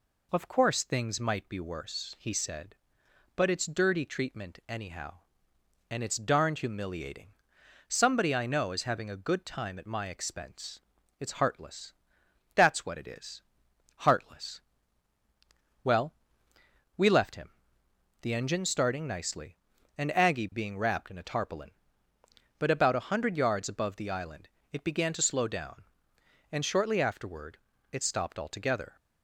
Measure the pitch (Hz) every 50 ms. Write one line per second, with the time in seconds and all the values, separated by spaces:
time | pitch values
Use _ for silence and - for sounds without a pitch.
0 | _ _ _ _ _ _ - 175 - _ - - 262 208 - - - _ 139 123
1 | 117 113 104 - 120 117 107 95 - _ 101 92 85 82 85 78 - - - -
2 | - - - _ - 117 101 - - - 85 76 85 104 - _ _ _ _ _
3 | _ _ _ _ _ _ _ - 185 185 180 170 - 170 151 - 185 190 185 170
4 | 139 - - - 131 131 - 107 101 87 - - _ - 113 113 107 90 85 87
5 | 73 76 - 85 _ _ _ _ _ _ _ _ _ _ _ _ _ _ 117 120
6 | 120 107 - 117 110 98 143 147 156 160 156 - - 120 107 101 101 95 92 82
7 | 71 69 69 - - - _ _ _ _ _ _ _ - - - _ _ - -
8 | 240 254 262 233 202 156 135 123 120 120 139 151 123 92 92 95 - 127 117 110
9 | 110 104 101 98 95 - 175 185 _ - - 135 120 98 92 92 - 107 113 107
10 | 101 95 85 - - - - - - - - - - - - - _ _ _ _
11 | _ _ _ _ 139 - - - 139 127 - - 82 67 - - - - _ _
12 | _ _ _ _ _ _ _ _ _ _ _ - 180 156 - - - - 85 78
13 | 67 62 55 53 - - - - _ _ _ _ _ _ _ _ _ _ _ -
14 | - 151 127 - - - 80 - - - - - _ _ _ _ _ _ _ _
15 | _ _ _ _ _ _ _ _ _ _ _ _ _ _ _ _ _ 131 117 113
16 | 127 165 _ _ _ _ _ _ _ _ _ - _ _ _ _ _ _ _ -
17 | 190 214 190 139 101 - - - 73 - _ _ _ _ _ _ _ _ _ _
18 | _ _ _ _ - 120 117 117 127 131 165 185 185 175 - - 131 123 120 147
19 | 160 139 101 87 82 - - - 76 78 - _ _ _ _ _ _ _ _ -
20 | 143 147 - - 180 180 151 123 110 98 98 113 107 104 101 98 107 117 101 82
21 | - - 95 90 85 - - 120 101 - 98 82 69 - _ _ _ _ _ _
22 | _ _ _ _ _ _ _ _ _ _ _ _ 151 147 160 151 151 131 123 123
23 | - - 190 226 233 233 180 147 135 117 107 98 98 - 104 - 110 101 98 -
24 | 107 101 95 92 90 80 76 69 - - _ _ _ _ - 143 _ 170 151 170
25 | 165 165 160 - 165 - - 131 120 110 110 92 76 67 71 - - _ _ _
26 | _ _ _ _ _ _ _ _ _ _ - 147 147 - - 190 214 220 220 190
27 | 143 113 - - - 98 87 78 73 80 - _ _ _ _ _ _ _ - 131
28 | - - - - 87 82 - - 78 78 - 104 104 131 131 110 73 - - _
29 | _ _ _ _